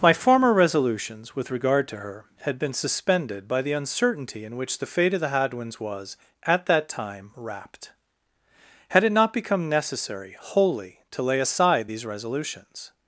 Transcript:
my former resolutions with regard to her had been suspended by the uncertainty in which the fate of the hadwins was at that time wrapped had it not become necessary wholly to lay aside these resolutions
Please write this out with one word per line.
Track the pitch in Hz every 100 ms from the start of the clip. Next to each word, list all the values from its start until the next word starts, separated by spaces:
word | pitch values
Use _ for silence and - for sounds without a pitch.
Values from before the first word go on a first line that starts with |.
my | 170
former | 165 - 262 254
resolutions | 202 170 156 127 107 - 110 113
with | - 123
regard | 127 131 139 135
to | 104
her | 101 101 - _
had | - 131
been | 147
suspended | 131 - - - 185 131 101 101
by | 127
the | 139
uncertainty | 147 139 - 247 175 135 107
in | 107
which | 123 131 -
the | 131
fate | - 180
of | 185
the | 151
hadwins | 135 135 120 117 113
was | 107 98 98 - _ _ -
at | 180
that | 180 160 156
time | - 104 101 101
wrapped | 127 113 101 98 - - _ _ _ _ _ _ _ _ _ _
had | 185
it | 214
not | 214 220
become | 226 - 196 160
necessary | 151 - 120 - 101 95 -
wholly | - 196 196 123 92 _ _
to | -
lay | 127 135
aside | 131 - 180 143 107
these | 110
resolutions | 117 104 113 139 151 - _ - - _